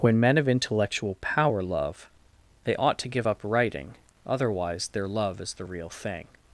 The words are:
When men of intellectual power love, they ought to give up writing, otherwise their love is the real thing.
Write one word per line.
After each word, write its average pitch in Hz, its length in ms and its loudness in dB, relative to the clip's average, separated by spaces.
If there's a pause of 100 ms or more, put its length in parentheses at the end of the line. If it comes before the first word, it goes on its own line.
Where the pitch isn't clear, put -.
When 113 180 6
men 127 200 6
of 139 100 2
intellectual 107 720 0
power 139 400 2
love, 85 480 -4 (540)
they 117 120 0
ought 135 240 2
to 127 100 -8
give 120 180 0
up 107 160 0
writing, 104 540 0 (320)
otherwise 95 680 -2
their 98 140 -2
love 98 320 -2
is 92 140 -8
the 95 100 -12
real 90 260 -8
thing. 87 380 -10 (280)